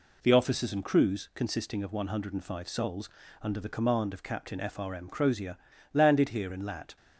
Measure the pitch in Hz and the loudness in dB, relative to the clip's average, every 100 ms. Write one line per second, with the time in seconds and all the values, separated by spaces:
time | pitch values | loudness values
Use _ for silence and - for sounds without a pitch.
0 | _ _ 120 123 127 120 113 101 - 180 | _ _ 6 6 6 -2 -2 -4 2 4
1 | 110 101 - - 117 117 - 107 101 107 | 4 0 -8 -6 -2 -2 -4 -4 -4 -4
2 | 98 104 101 95 - 87 87 - 110 90 | -2 -4 -4 -6 -6 -8 -6 -4 -4 -4
3 | - - - - 110 101 104 - 117 117 | -10 -16 -20 -8 -6 -4 -4 0 2 2
4 | 104 95 - 120 - 95 101 - 95 90 | 0 -6 -8 -8 -6 -6 -6 -6 -8 -8
5 | 87 - 143 107 92 87 _ - _ 143 | -10 0 2 2 -4 -10 _ -20 _ 4
6 | 151 143 143 113 95 92 101 85 - - | 6 6 2 0 -4 -4 -6 -8 -12 -20
7 | _ | _